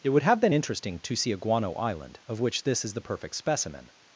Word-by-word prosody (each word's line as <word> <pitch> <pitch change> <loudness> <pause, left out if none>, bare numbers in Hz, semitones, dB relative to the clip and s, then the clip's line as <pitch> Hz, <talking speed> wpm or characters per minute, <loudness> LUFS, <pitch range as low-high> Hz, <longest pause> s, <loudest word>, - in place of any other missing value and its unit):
It 135 - +2
would 145 +2 +5
have 235 +3 +6
been 235 -3 +5
interesting 105 - -1
to 120 - -4
see 115 - +2
a 100 - -2
guano 110 -2 0
island, 85 - -5
of 110 - -6
which 120 -1 0
this 130 -4 +1
is 110 - -5
the - - -6
perfect - - -8
specimen. 65 -5 -2
115 Hz, 245 wpm, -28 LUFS, 95-135 Hz, -, have